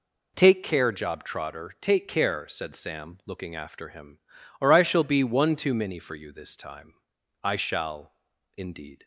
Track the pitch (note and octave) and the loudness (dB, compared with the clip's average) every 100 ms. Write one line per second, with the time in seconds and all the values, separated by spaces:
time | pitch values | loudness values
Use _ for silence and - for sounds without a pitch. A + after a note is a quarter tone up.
0 | _ _ _ - F#3 F#3 - D3 B2 G#2 | _ _ _ 6 8 8 2 2 2 0
1 | F#2+ E2+ - F#2 D#2 E2 E2+ - - G3 | -4 -4 -6 -6 -6 -6 -12 -8 2 2
2 | - D#3+ A#2+ D#2 D2 - E2+ - F2+ D#2 | 2 0 0 0 -8 -10 -8 -8 -8 -8
3 | D#2 F2+ - F#2+ F2 E2 D2+ - D#2+ E2 | -12 -14 -14 -10 -10 -10 -12 -12 -14 -14
4 | D2 D2 _ - - - C#3 E3 E3+ F3 | -18 -20 _ -20 -20 0 6 6 6 2
5 | C#3+ C#3+ B2+ A#2+ D#3 D3+ C#3+ A#2+ G2+ F2 | 4 2 2 2 2 2 0 -2 -2 -6
6 | - D#2 D2+ D2 D2 - D#2 C#2+ D2+ _ | -12 -14 -14 -14 -14 -12 -14 -16 -20 _
7 | _ _ _ _ G2 G#2 - F#2 D#2+ D2+ | _ _ _ _ -4 -2 -2 -2 -4 -8
8 | D2+ _ _ _ _ - F#2 D#2+ D2 C2+ | -14 _ _ _ _ -12 -10 -10 -16 -18